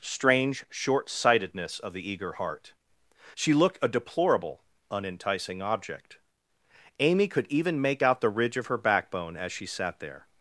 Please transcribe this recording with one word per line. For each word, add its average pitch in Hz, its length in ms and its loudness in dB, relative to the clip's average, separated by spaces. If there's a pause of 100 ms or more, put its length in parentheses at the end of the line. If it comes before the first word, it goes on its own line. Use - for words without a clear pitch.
Strange 131 680 2
short - 400 -2
sightedness 95 680 0
of 95 140 -10
the 92 160 -10
eager 90 240 -8
heart! 82 400 -8 (600)
She - 180 2
looked 165 300 4
a 127 60 2
deplorable, 117 760 0 (260)
unenticing 95 720 -4
object. 98 580 -6 (800)
Amy 180 280 4
could 151 220 -2
even 160 320 0
make 139 220 2
out 127 200 4
the 117 80 4
ridge 117 280 0
of 123 100 -4
her 123 100 -2
backbone 92 580 0
as 90 160 -6
she - 140 -10
sat 90 340 -6
there. 71 280 -14 (140)